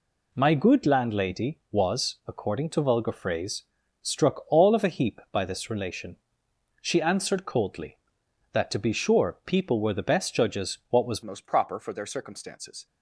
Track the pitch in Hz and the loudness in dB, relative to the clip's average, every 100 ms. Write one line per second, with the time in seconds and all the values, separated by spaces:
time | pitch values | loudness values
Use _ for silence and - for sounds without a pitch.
0 | _ _ _ - 143 156 202 277 151 135 | _ _ _ 2 4 6 6 6 4 2
1 | 120 104 95 92 123 - _ 101 92 123 | 2 0 -2 -2 -4 -6 _ 0 2 0
2 | - - - - - 104 156 - 143 120 | -4 -8 -14 -8 -4 -4 -2 -2 2 2
3 | 110 - 98 82 98 - _ _ _ _ | 0 -6 -4 -4 -4 -8 _ _ _ _
4 | - - 143 - - 156 196 220 196 - | -10 0 0 0 0 4 6 4 0 0
5 | 120 - - 104 101 92 - 107 95 - | -2 -2 -6 -4 -2 -6 -6 -6 -6 -8
6 | 90 - _ _ _ _ _ _ - 170 | -14 -16 _ _ _ _ _ _ -2 0
7 | 160 190 - 196 - 127 95 - 73 _ | 2 0 0 -4 0 -2 -2 -4 -12 _
8 | _ _ _ _ _ 110 - 110 117 104 | _ _ _ _ _ -2 -2 -2 -2 -2
9 | - 220 95 - - 185 185 113 107 98 | 2 2 2 -4 -2 -2 0 0 0 -2
10 | 92 170 - - 113 101 92 - _ 123 | 0 0 0 0 0 -2 -8 -10 _ 0
11 | 120 113 104 98 _ 139 - 90 - 101 | 0 -6 -8 -14 _ 0 0 -6 -8 -8
12 | 104 139 - 101 - 67 - - - _ | -6 -8 -10 -16 -16 -16 -18 -18 -20 _